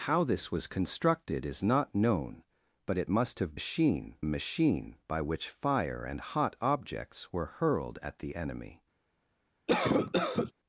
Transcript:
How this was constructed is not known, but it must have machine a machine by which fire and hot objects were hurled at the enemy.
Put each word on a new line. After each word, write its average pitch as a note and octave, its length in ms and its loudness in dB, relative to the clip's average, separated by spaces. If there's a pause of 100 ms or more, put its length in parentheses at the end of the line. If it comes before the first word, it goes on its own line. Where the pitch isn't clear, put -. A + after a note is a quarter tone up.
How E3 160 4
this A#2+ 280 0
was E2+ 140 -2
constructed F2+ 800 0
is C#2 160 -4
not C3 320 2
known, F2+ 500 2 (440)
but F#2+ 100 0
it F2+ 100 0
must A2+ 300 2
have D#2+ 180 -2
machine D2+ 680 0
a D2+ 140 0
machine C#2+ 600 0 (140)
by D#2+ 120 0
which D#2 300 -2
fire D#2+ 540 -2
and C#2 160 -6
hot - 420 -2
objects - 720 -4
were E2 240 -4
hurled D2 440 0
at - 200 -10
the C#2+ 160 -6
enemy. B1 440 -6 (1900)